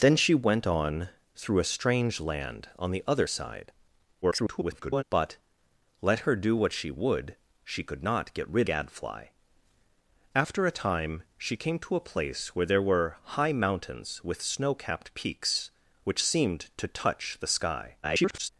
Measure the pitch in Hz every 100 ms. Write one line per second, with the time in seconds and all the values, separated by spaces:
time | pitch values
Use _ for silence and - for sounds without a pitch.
0 | 131 156 - 156 117 110 98 82 76 78
1 | 90 - _ - - 95 85 - 127 123
2 | 120 - 80 76 65 57 - - 90 92
3 | - 143 85 - 60 52 50 _ _ _
4 | _ _ 90 - 110 - 85 - - 139
5 | - 87 78 - _ _ _ _ _ _
6 | 92 110 - 110 104 113 95 - 78 67
7 | 127 82 69 - _ _ - - 85 71
8 | 90 113 - - - 101 92 78 73 -
9 | 57 52 58 _ _ _ _ _ _ _
10 | _ _ _ 135 151 - 185 - 101 85
11 | 80 80 - _ - 117 156 170 - 175
12 | - 95 71 65 - 87 87 98 98 90
13 | 82 - - - 151 135 98 95 - 60
14 | - - 85 85 - - 139 135 - 82
15 | - - - - - - - _ _ _
16 | - - - 170 120 82 - - - -
17 | - - - - 95 - 85 71 55 -
18 | 73 80 180 - -